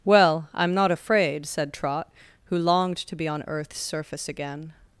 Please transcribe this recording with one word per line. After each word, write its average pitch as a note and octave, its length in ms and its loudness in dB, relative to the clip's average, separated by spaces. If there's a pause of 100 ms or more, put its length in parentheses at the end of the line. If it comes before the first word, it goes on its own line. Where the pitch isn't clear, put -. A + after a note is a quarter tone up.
"Well, E3+ 500 6
I'm F3 200 0
not F#3+ 180 2
afraid," D#3+ 540 0
said D3 280 -4
Trot, C#3+ 360 -4 (360)
who F3 120 -2
longed F3 400 2
to - 180 -10
be D#3+ 120 -4
on D3+ 200 -4
earth's D3+ 320 -8
surface - 480 -8
again. D3 460 -10 (260)